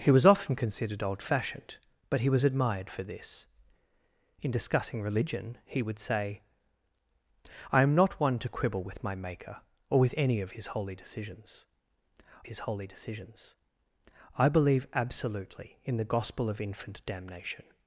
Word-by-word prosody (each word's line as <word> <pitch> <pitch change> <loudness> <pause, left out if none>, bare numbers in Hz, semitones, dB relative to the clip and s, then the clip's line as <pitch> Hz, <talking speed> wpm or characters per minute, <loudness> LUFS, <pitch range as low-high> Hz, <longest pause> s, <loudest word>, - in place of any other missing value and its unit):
He - - +3
was 130 -1 +9
often 200 -7 +8
considered 110 -4 -3
old 100 0 -3
fashioned. - - -2 0.3
But - - +1
he 135 - +3
was 135 -1 +4
admired 125 -9 +2
for - - -7
this. - - -8 1.0
In - - -2
discussing 115 - +1
religion 115 +3 -2
he 135 - -3
would 110 -2 -5
say: 105 -2 -2 1.3
"I 130 -1 +8
am 140 +2 +5
not 185 +4 +5
one 135 -5 +2
to 125 - -5
quibble 105 -8 -2
with 95 -1 -12
my 100 - -3
Maker 90 -2 -10 0.3
or 135 - +7
with 130 -1 +4
any 125 -8 +2
of 95 -1 -7
His 110 +2 -8
holy 95 -3 -5
decisions 110 +3 -11 0.8
His - - -9
holy 100 -3 -5
decisions. 110 +3 -12 0.8
I 140 +3 +7
believe 140 -4 +5
absolutely 120 -5 -3
in 130 - -2
the 110 -1 -3
gospel 115 0 0
of 105 - -5
infant 100 0 -8
damnation. 90 -1 -8
110 Hz, 155 wpm, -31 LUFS, 100-130 Hz, 1.3 s, was